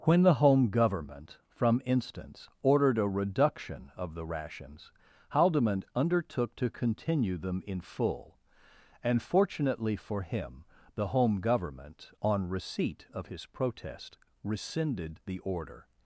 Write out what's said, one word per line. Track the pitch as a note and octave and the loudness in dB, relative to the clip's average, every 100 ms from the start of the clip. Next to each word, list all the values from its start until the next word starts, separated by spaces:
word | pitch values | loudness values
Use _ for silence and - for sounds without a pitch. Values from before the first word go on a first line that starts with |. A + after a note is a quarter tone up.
When | - F3 | 6 6
the | F#3 | 6
home | B2+ C#3+ C3+ A#2 | 8 6 6 4
government, | A2+ A2+ F#2 C#2+ C#2+ D#2 - _ | 4 2 2 -8 -14 -18 -20 _
from | _ A#2+ A#2+ | _ 2 2
instance, | - B2+ - - C#2 - - _ | 2 0 -2 -12 -14 -18 -20 _
ordered | C3+ C#3+ C#3 A2+ | 4 6 4 4
a | G2+ | 2
reduction | G2 G2+ G2 D3 - - C#2+ C2 | 0 -2 2 0 0 -12 -12 -12
of | - F2+ | -8 -8
the | D#2+ | -6
rations, | E2 D#2+ D2+ - C#2 D2 - _ _ _ _ | -6 -6 -8 -14 -16 -18 -20 _ _ _ _
Haldimand | C#3+ F3+ D3+ A2+ G2 - | 2 4 4 2 0 -2
undertook | - D#3+ F3 - - A#2+ | -2 0 0 -2 -4 -4
to | - A#2+ | -2 -4
continue | - A#2+ G#2+ - D#3+ G#2 F2+ | -2 -4 -2 -2 0 0 -2
them | F#2 F#2 G2+ | -4 -4 -4
in | F#2+ | -8
full; | - - A2+ C2 - _ _ _ _ - _ _ | -8 -4 -2 -2 -12 _ _ _ _ -20 _ _
and | A#2+ A#2+ | 0 0
fortunately | - F#3 G3 - C#3 A#2+ A2 | 2 2 2 0 -2 0 -2
for | G#2 - G2+ | -4 -4 -6
him | F2 A2+ - C2 - _ - | -4 -6 -6 -14 -20 _ -14
the | - G2+ | -6 -2
home | C3 A#2+ G2+ | 2 2 0
government, | G#2+ A#2+ E2 C2 C#2+ - - _ | 0 -2 -2 -10 -16 -18 -20 _
on | G#2+ G2+ F2+ | -2 0 -2
receipt | F#2 - - D3 D#2 - | -6 -6 -4 -4 -6 -12
of | - - | -12 -10
his | F2 | -14
protest, | - - C3 - - - - - _ _ | -14 -4 -4 -4 -12 -12 -16 -20 _ _
rescinded | G2 G#2+ - D#3+ D#3 G2+ E2 D#2+ - | -6 -6 -6 -4 -2 -4 -6 -10 -10
the | F#2 | -8
order. | G2 F2+ D#2+ - _ _ | -6 -6 -8 -14 _ _